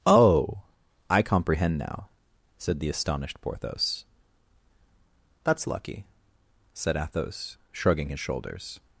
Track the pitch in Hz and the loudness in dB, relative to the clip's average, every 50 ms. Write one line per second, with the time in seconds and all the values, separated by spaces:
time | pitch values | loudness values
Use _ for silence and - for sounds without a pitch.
0 | _ - 196 113 120 101 85 73 64 - - - - _ _ _ _ _ _ _ | _ 8 8 10 10 8 8 6 2 0 -8 -14 -16 _ _ _ _ _ _ _
1 | _ _ 90 101 110 - 101 92 82 - 80 78 90 85 82 73 - - - - | _ _ 2 2 2 4 2 2 2 2 0 2 2 0 0 -2 -4 -8 -10 -12
2 | 98 - _ _ _ _ _ _ _ _ _ _ - - 85 71 78 76 71 - | -14 -18 _ _ _ _ _ _ _ _ _ _ -4 -4 -4 -2 -4 -4 -4 -4
3 | - - 76 69 69 - - - - - - - - - - - - - - - | -4 -4 -4 -4 -6 -10 -12 -8 -8 -8 -8 -6 -8 -8 -6 -6 -6 -6 -6 -10
4 | - _ _ _ _ _ _ _ _ _ _ _ _ _ _ _ _ _ _ _ | -14 _ _ _ _ _ _ _ _ _ _ _ _ _ _ _ _ _ _ _
5 | _ _ _ _ _ _ _ _ _ 160 160 - - - - - - - - 110 | _ _ _ _ _ _ _ _ _ 0 0 0 -2 -6 -6 -6 -6 -10 -12 -12
6 | 101 _ _ _ _ _ _ _ _ _ _ _ _ _ _ - - 85 76 76 | -14 _ _ _ _ _ _ _ _ _ _ _ _ _ _ -6 -4 -2 -2 -2
7 | 78 76 - 87 71 - - - - - - _ _ _ - - - 95 85 76 | -4 -4 -4 -4 -4 -4 -8 -12 -12 -14 -14 _ _ _ -12 0 2 2 2 2
8 | 71 69 71 71 - - 65 62 50 50 50 - - - - - _ _ _ _ | -2 -6 -8 -8 -6 -6 -6 -6 -6 -10 -12 -12 -14 -16 -16 -18 _ _ _ _